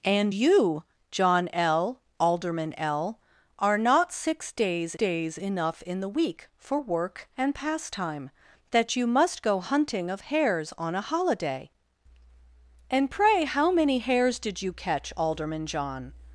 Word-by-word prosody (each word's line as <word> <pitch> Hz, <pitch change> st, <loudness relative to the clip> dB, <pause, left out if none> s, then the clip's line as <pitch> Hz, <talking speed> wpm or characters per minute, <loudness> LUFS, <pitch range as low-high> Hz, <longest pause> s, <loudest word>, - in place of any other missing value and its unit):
And 205 Hz, +1 st, +3 dB
you, 200 Hz, -, +4 dB, 0.3 s
John 180 Hz, -2 st, +3 dB
L, 170 Hz, +8 st, +1 dB, 0.2 s
Alderman 170 Hz, -2 st, 0 dB
L, 155 Hz, +7 st, -3 dB, 0.4 s
are 205 Hz, +1 st, +3 dB
not 290 Hz, +11 st, +4 dB
six 320 Hz, -3 st, -4 dB
days 170 Hz, -7 st, -1 dB
days 165 Hz, -7 st, -1 dB
enough 175 Hz, -5 st, -3 dB
in 180 Hz, +2 st, -6 dB
the 195 Hz, -, -4 dB
week 325 Hz, +10 st, -2 dB
for 285 Hz, +1 st, -3 dB
work 175 Hz, -, -4 dB
and 270 Hz, +2 st, 0 dB
pastime, 180 Hz, -, -5 dB, 0.4 s
that 230 Hz, +1 st, +3 dB
you 245 Hz, -1 st, +1 dB
must 290 Hz, +9 st, +3 dB
go 200 Hz, -4 st, +2 dB
hunting 230 Hz, -6 st, 0 dB
of 195 Hz, +2 st, -6 dB
hares 220 Hz, -, 0 dB
on 165 Hz, +1 st, -4 dB
a 195 Hz, -, -2 dB
holiday? 315 Hz, -, -2 dB, 1.2 s
And 270 Hz, +1 st, +2 dB
pray 410 Hz, -5 st, +5 dB
how 290 Hz, +4 st, +2 dB
many 300 Hz, -7 st, +4 dB
hares 250 Hz, 0 st, +2 dB
did 200 Hz, -4 st, -5 dB
you 185 Hz, -1 st, -3 dB
catch, 145 Hz, -, -4 dB
Alderman 155 Hz, -1 st, -3 dB
John?'" 135 Hz, -, -6 dB
195 Hz, 145 wpm, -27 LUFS, 165-270 Hz, 1.2 s, pray